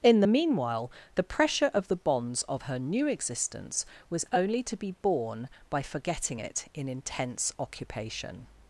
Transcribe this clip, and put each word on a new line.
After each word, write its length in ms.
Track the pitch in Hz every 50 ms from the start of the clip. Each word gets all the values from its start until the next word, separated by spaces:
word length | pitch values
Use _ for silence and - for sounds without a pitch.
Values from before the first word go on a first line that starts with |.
| -
In 160 | 240 233 214
the 80 | 202
meanwhile, 640 | 202 220 285 339 330 262 160 123 117 117 113 117 123 - - - - _
the 80 | - 180
pressure 480 | _ - - 311 302 - - 294 277 -
of 160 | 208 185 -
the 80 | 185
bonds 460 | 180 _ 160 139 123 120 120 127 - -
of 160 | - 139 131
her 160 | - - 131 127
new 280 | 127 139 190 247 294
existence 760 | 302 254 143 - - 120 - - - - 110 98 - - - - - - - - -
was 140 | 170 165 - -
only 320 | - 180 185 202 220 247 247
to 120 | - 226
be 140 | - 214 190
borne 580 | 185 _ - 202 180 135 113 113 110 110 123 131 - - - -
by 100 | - 143
forgetting 580 | 127 - - 135 - 175 160 - - - 131
it 280 | 113 110 - - - - - -
in 160 | 156 135 135
intense 640 | 127 131 - - - - 131 123 113 - - - -
occupation. 920 | - 135 - - - - - - 110 107 110 - - - - 90 98 117 - - - -